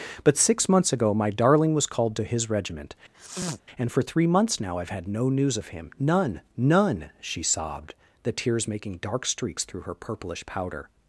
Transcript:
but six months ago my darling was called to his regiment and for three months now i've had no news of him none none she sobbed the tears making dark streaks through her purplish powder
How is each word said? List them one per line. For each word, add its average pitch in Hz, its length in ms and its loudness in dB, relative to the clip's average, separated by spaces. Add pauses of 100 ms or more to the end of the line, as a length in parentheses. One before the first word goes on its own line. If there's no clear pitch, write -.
(240)
but 147 140 6
six - 300 2
months 190 240 4
ago 110 220 2
my 107 160 2
darling 147 460 4
was 147 100 0
called 117 300 -2
to 113 80 -2
his 113 260 -2
regiment 92 460 -6 (840)
and 117 100 0
for - 140 2
three 165 240 2
months 196 320 4
now 90 180 -4
i've 87 160 -6
had 92 140 -6
no 113 200 0
news 135 300 2
of 101 140 -6
him 82 280 -12
none 143 440 0 (160)
none 135 540 4 (100)
she - 200 -6
sobbed 78 520 -2 (300)
the 113 100 0
tears 117 340 0
making 104 300 -6
dark 110 260 -4
streaks - 400 -4
through - 240 -8
her 85 60 -6
purplish - 500 -8
powder 90 460 -6 (180)